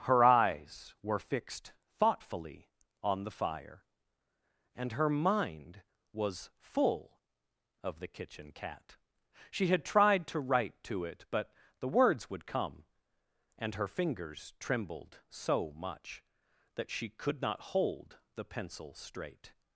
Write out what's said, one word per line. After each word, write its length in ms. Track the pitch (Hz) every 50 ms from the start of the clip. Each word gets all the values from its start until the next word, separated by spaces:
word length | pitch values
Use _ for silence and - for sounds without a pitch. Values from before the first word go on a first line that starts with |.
| -
Her 180 | - 131 123 120
eyes 720 | 123 123 120 110 98 82 76 73 73 - - - - - _ -
were 160 | 104 107 98
fixed 540 | - _ 143 120 - - - - - - - _ _ _ _ _
thoughtfully 680 | 214 226 202 - - - 110 87 80 78 71 - - _ _ _ _ _ _ _ -
on 200 | 104 98 95 98
the 60 | 104
fire, 560 | - - 107 82 80 76 69 73 76 - _ _ _ _ _ _ _ _ _ _ _ _ _ _ _ _ _ _ _
and 200 | 117 127 123 110
her 180 | 131 156 151
mind 720 | 147 147 160 185 214 214 170 98 78 78 71 80 92 98 - _ _ _ _ _
was 380 | - 107 104 101 92 - - - _
full 640 | _ _ - - 277 294 175 92 78 - - _ _ _ _ _ _ _ _ _ _ _ _ _ _ -
of 160 | 95 82 80
the 80 | 90
kitchen 440 | 87 - - 92 - - - 76 73
cat. 460 | 73 - - 85 73 - _ - - _ _ _ _ _ _ _ _ - - -
She 160 | - - 196
had 180 | 165 185 165 -
tried 400 | - - 214 202 208 202 185 165
to 120 | - - 160
write 440 | 135 127 135 123 113 95 - _ -
to 200 | - 113 95 87
it, 200 | 85 85 - - _
but 240 | - 107 104 - _ _ - _ _ _
the 60 | -
words 440 | 131 156 233 262 220 160 117 - -
would 160 | 98 87 -
come, 380 | - - 131 104 76 73 78 78 _ _ _ _ _ _ _ _ _ _ _ _ _ _ -
and 160 | 117 110 107
her 120 | 101 104
fingers 680 | 95 - - 180 170 120 92 85 78 76 - - - - _
trembled 600 | - - 135 117 104 82 85 73 - - - - _ _
so 420 | - - - - 147 117 87 76
much 520 | 73 78 87 92 80 - - - - - _ _ _ _ _ _ _ _ _ _ _
that 160 | - 113 -
she 180 | - - 123
could 320 | 104 _ - - 143 - 131
not 220 | 127 110 101 -
hold 560 | - - - 190 175 110 80 71 76 - - - _ _ _
the 120 | - 101
pencil 500 | - - 120 98 85 - - 80 73 69
straight. 580 | - - - - - 80 73 - _ - - _ _ _ _ _